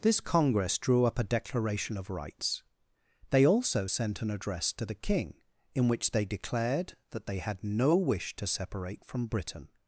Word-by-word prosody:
This 225 0 +5
Congress 130 - +3
drew 125 -1 +4
up 120 - 0
a - - +3
Declaration 110 -1 -2
of 95 -2 -8
Rights. - - -3 0.7
They 135 0 +7
also 185 - +4
sent 105 +2 -1
an 110 -2 -2
address 95 -3 -1
to - - -6
the - - -6
King - - -3 0.3
in 125 -2 +4
which 120 - +2
they 110 -3 +2
declared 115 - -2 0.2
that 110 -2 -9
they 95 -1 -3
had 105 0 -6
no 125 +11 +4
wish 115 - -1
to 100 - -5
separate 95 0 -4
from 120 -2 -4
Britain. 110 -4 -5
110 Hz, 175 wpm, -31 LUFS, 100-125 Hz, 0.7 s, They